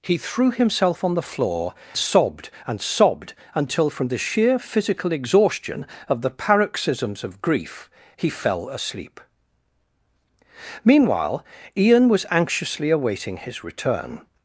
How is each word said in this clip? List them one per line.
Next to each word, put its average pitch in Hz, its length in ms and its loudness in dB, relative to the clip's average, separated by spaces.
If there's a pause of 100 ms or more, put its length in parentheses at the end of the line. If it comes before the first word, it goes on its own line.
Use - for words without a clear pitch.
He 175 140 0
threw - 340 0
himself 214 520 0
on 180 100 0
the 175 80 0
floor 87 540 -4 (200)
sobbed 107 540 0 (160)
and 113 160 -4
sobbed - 520 0 (200)
until 151 360 0
from 131 180 -4
the 123 100 -4
sheer 240 400 0
physical - 540 -2
exhaustion 160 760 0 (220)
of 120 140 0
the 127 100 -2
paroxysms 147 920 0
of 95 180 -10
grief - 480 -4 (260)
he 165 140 -2
fell 98 400 -2
asleep. - 500 -12 (1700)
Meanwhile 135 580 4 (320)
Ian 233 320 6
was 208 240 4
anxiously 165 580 -2
awaiting 110 480 -2
his - 260 -12
return. 87 580 -6 (240)